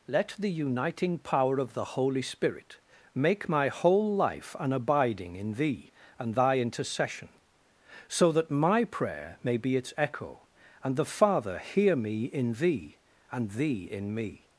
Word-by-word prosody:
Let 205 - 0
the 205 0 -1
uniting 160 +3 -1
power 135 0 +2
of 120 -5 -3
the - - -3
Holy 130 0 0
Spirit - - -4 0.3
make 165 +12 +1
my 145 -6 +3
whole 200 +9 +4
life 195 - -1
an 135 -2 -1
abiding 120 -9 +1
in 105 +3 -6
Thee 140 -1 -2 0.3
and 115 -4 -4
Thy 130 +2 +4
intercession, 120 -3 -2 0.8
so 175 -2 +5
that 160 0 +1
my 165 +11 +4
prayer - - -6
may 120 -3 +1
be 130 +3 0
its 130 -1 -3
echo, 150 -1 -4 0.3
and 130 -1 -2
the 155 - +2
Father 150 - +2
hear 195 -2 +3
me 110 -1 -2
in 125 -4 -2
Thee 135 - -1 0.3
and 120 -4 -4
Thee 120 - -2
in 100 +1 -6
me. 110 -4 -7
135 Hz, 155 wpm, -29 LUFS, 120-160 Hz, 0.8 s, so